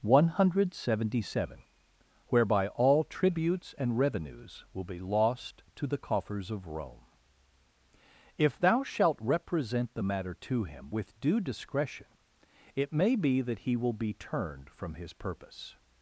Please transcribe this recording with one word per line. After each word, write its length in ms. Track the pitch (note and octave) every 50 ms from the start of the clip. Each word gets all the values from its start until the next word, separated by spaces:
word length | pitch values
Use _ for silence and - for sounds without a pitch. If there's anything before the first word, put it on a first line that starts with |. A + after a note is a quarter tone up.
One 280 | - G#2 B2 C#3+ E3 E3
hundred 440 | - - F#3+ F#3 E3+ F#3+ G3+ F#3 -
seventy 520 | - - B2 A2+ G#2+ A2+ G#2+ A#2+ A#2+ G#2
seven 360 | - - A#2+ F2+ D2+ - - - _ _ _ _ _ _ _ _ _ _ _ _ _
whereby 400 | - A#2+ A#2 G2+ A2 G2 G2 G2+
all 340 | - - B2 C3+ C#3+ D#3 D#3
tributes 720 | - - - - F#3 E3+ E3 D#3+ E3 F#3 F3+ - - -
and 220 | - C#3 A#2+ A2+ A#2
revenues 680 | D3+ C#3+ B2 F#2+ D#2+ C#2 A#2+ - B1+ - - - - - -
will 120 | F#2+ F#2
be 120 | F2+ F#2
lost 640 | F2 F#2 F#2 G#2 G#2+ A2 A#2 B2 - - - - - _ - _
to 100 | - D#3
the 120 | C3 C#3+
coffers 520 | - - - A2 G2+ - - G#2 G2+ F#2+ F#2
of 160 | A2 G2+ F#2
Rome: 400 | E2 D2+ D#2 D2 B1+ A#1 - - _ _ _ _ _ _ _ _ _ _ _ _ _ _ _ _ _ _ _ _ _ - - _ - _
if 220 | - D3+ D3 -
thou 240 | - - F3+ A3 C4
shalt 380 | C4+ - - - G3+ E3+ D3 -
represent 720 | A2 A2 D3 F3+ _ - F3+ E3 C3 G#2 A#2+ A#2+ B2 - _
the 100 | A#2+
matter 320 | G2+ G2 G2 F#2+ F#2 F#2 E2+
to 300 | _ - - C3 A#2+ G2+
him 300 | E2 C#2+ C2 C2+ C#2+
with 280 | G2 A2 - - _ _
due 200 | - C#3+ G3 A#3
discretion, 680 | F#3+ C#3+ A2 - - - - C#3 D3+ - - - - _ _ _ _ _ _ _ _ _ _ _ - - _
it 180 | C#3 C#3 - D#3+
may 220 | D3 F3 A3+ C4
be 260 | A3+ E3 C#3 B2+ C3
that 240 | B2 A#2+ A#2 - -
he 100 | C3 B2
will 180 | A#2+ A#2+ B2 A2+
be 200 | G#2+ A#2 G#2+ G#2+
turned 560 | _ - - - C#3+ G2 D#2+ C#2+ C2+ C2+ -
from 240 | - - G2 E2+ D#2
his 200 | E2 F2 E2 -
purpose." 640 | _ - G2 E2+ _ - - - - - - - _ _ _ _ _